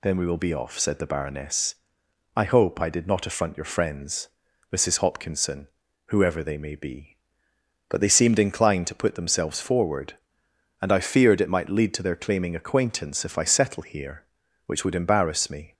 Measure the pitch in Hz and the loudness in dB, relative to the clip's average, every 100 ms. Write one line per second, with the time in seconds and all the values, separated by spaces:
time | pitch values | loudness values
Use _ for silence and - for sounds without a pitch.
0 | 101 92 87 85 90 76 60 - - 71 | 0 0 0 0 -2 -4 -6 -4 -4 -4
1 | 73 71 69 69 69 67 64 - _ _ | -4 -4 -6 -8 -6 -4 -4 -8 _ _
2 | _ _ _ - 101 123 95 - 82 82 | _ _ _ -2 4 4 4 0 -4 -4
3 | 85 95 - - 82 - 76 - 82 71 | -2 -4 -2 -4 -6 -6 -4 -2 -2 -4
4 | 71 - - _ _ _ _ - - - | -8 -10 -10 _ _ _ _ -2 0 2
5 | 92 - - 76 - 69 73 _ _ _ | 0 -2 -10 -4 -4 -6 -14 _ _ _
6 | _ 104 92 80 78 73 76 73 71 64 | _ 2 2 2 -6 -8 -8 -10 -10 -10
7 | 76 _ _ _ _ _ _ _ _ - | -16 _ _ _ _ _ _ _ _ 0
8 | 101 - 120 110 101 - 110 95 85 - | 2 6 6 6 2 4 4 4 -2 -2
9 | 110 - 85 - 80 - - 127 90 69 | -2 -2 -2 -2 -2 -6 -2 0 0 -2
10 | 67 - _ _ _ _ _ _ 95 98 | -8 -16 _ _ _ _ _ _ 2 2
11 | - 131 123 98 92 92 85 101 110 - | 4 6 8 6 4 0 0 0 0 0
12 | 95 85 - 98 90 82 - 135 123 - | -4 -4 -2 -2 -2 -6 0 0 0 -4
13 | 73 - - - 82 - 123 - - 76 | -6 -6 -6 -4 2 2 2 -2 -12 -10
14 | 69 71 _ _ _ _ - 76 95 87 | -10 -12 _ _ _ _ -8 -4 -2 -2
15 | 87 104 85 - - 73 78 | 2 2 2 -2 -6 -8 -14